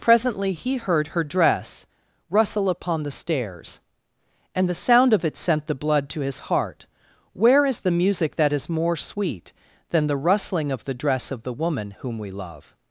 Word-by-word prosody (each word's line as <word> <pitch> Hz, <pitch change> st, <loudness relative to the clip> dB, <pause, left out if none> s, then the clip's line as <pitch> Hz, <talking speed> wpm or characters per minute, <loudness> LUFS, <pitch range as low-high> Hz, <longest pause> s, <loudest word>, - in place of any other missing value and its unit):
Presently 230 Hz, -5 st, +3 dB
he 255 Hz, +10 st, -3 dB
heard 170 Hz, -10 st, 0 dB
her 170 Hz, -2 st, 0 dB
dress 165 Hz, +3 st, +1 dB, 0.5 s
rustle 205 Hz, -1 st, +2 dB
upon 170 Hz, -3 st, -2 dB
the 145 Hz, -, -5 dB
stairs, 120 Hz, -, -5 dB, 0.8 s
and 185 Hz, 0 st, +2 dB
the 180 Hz, -, -1 dB
sound 245 Hz, +6 st, +5 dB
of 205 Hz, -, +3 dB
it 160 Hz, -, -2 dB
sent 155 Hz, -3 st, 0 dB
the 150 Hz, -, -1 dB
blood 150 Hz, 0 st, 0 dB
to 155 Hz, -, -4 dB
his 135 Hz, -2 st, -4 dB
heart, -, -, -2 dB, 0.5 s
where 260 Hz, +8 st, +6 dB
is 265 Hz, -4 st, -2 dB
the 185 Hz, -, +1 dB
music 175 Hz, -2 st, +1 dB
that 150 Hz, -3 st, +3 dB
is 145 Hz, -2 st, -2 dB
more 170 Hz, +1 st, 0 dB
sweet 170 Hz, -, -5 dB, 0.4 s
than 155 Hz, -3 st, +3 dB
the 145 Hz, -1 st, 0 dB
rustling 170 Hz, -1 st, +1 dB
of 130 Hz, -4 st, -5 dB
the 135 Hz, -, -3 dB
dress 130 Hz, 0 st, -1 dB
of 125 Hz, -5 st, -7 dB
the 125 Hz, -, -4 dB
woman 140 Hz, -8 st, -3 dB
whom 120 Hz, -3 st, -5 dB
we 105 Hz, -3 st, -7 dB
love? 90 Hz, -6 st, -11 dB
160 Hz, 185 wpm, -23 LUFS, 140-190 Hz, 0.8 s, where